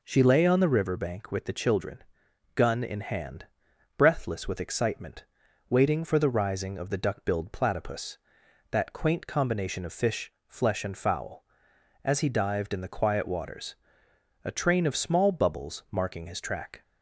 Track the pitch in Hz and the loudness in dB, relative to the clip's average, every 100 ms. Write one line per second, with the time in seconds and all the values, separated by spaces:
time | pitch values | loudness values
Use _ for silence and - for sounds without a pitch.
0 | - 139 127 135 175 180 180 120 95 90 | 2 4 6 6 6 4 4 4 2 -2
1 | 87 90 - 101 - - - 101 - - | -4 -8 -6 -6 -4 -2 2 2 0 -12
2 | - _ _ _ _ - 117 117 123 104 | -20 _ _ _ _ 0 2 2 -4 -6
3 | - 98 69 67 - _ _ _ _ - | -6 -6 -6 -12 -18 _ _ _ _ 6
4 | 147 160 - 82 - 92 87 - 113 - | 6 6 -8 -6 -6 -6 -6 -2 -2 -2
5 | 82 - _ _ _ _ _ 123 139 156 | -12 -16 _ _ _ _ _ 4 4 2
6 | 165 156 147 117 98 98 95 95 90 95 | 0 2 2 2 0 -2 -6 -6 -6 -2
7 | 101 - - 85 80 - 120 87 - 71 | -2 -2 0 0 -2 -2 -2 -2 -6 -10
8 | - - _ _ _ _ _ 110 - - | -12 -16 _ _ _ _ _ -2 -2 -2
9 | 156 170 - 151 131 107 95 - 87 - | 0 0 -2 -2 0 -2 -4 -4 -8 -2
10 | 117 - - _ _ - 117 - 101 95 | -2 -2 -12 _ _ -2 0 0 -6 -2
11 | 107 82 55 - _ _ _ _ _ _ | -2 -2 -6 -14 _ _ _ _ _ _
12 | 139 143 147 117 101 101 101 92 92 - | -2 0 2 2 0 -2 -2 -6 -6 -2
13 | 107 104 87 90 78 - - - _ _ | 0 0 -2 -4 -6 -12 -14 -16 _ _
14 | _ _ _ _ - - 175 180 165 - | _ _ _ _ -8 -2 2 2 2 -2
15 | - 170 202 175 90 73 71 - _ - | 0 2 2 4 0 0 -10 -12 _ -4
16 | 92 85 82 90 - 92 - - _ _ | -4 -6 -10 -10 -6 -8 -8 -18 _ _